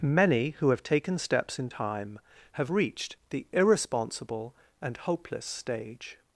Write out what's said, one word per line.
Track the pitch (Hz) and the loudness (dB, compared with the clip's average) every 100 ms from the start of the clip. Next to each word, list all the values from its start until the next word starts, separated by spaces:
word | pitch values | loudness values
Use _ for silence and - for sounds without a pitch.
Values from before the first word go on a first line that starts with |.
Many | 139 156 196 123 139 - | 4 4 6 4 2 2
who | 143 | 4
have | 123 | 4
taken | - 151 - 180 | 2 0 2 -4
steps | - 127 - - | 2 0 0 -6
in | 127 | -6
time | - 107 104 101 104 _ - - | -4 -4 -4 -6 -12 _ -20 -14
have | - 135 | -6 -2
reached | 190 139 - - - _ | 0 0 -2 -12 -12 _
the | 139 - | -8 -2
irresponsible | 180 196 208 - 123 113 - - 113 113 _ _ _ | 4 6 4 2 -2 -2 -6 -8 -8 -8 _ _ _
and | 131 117 | -8 -6
hopeless | - 170 - 113 - | -4 -4 -4 -8 -8
stage. | - - 113 110 120 - - _ | -8 -6 -6 -6 -12 -16 -18 _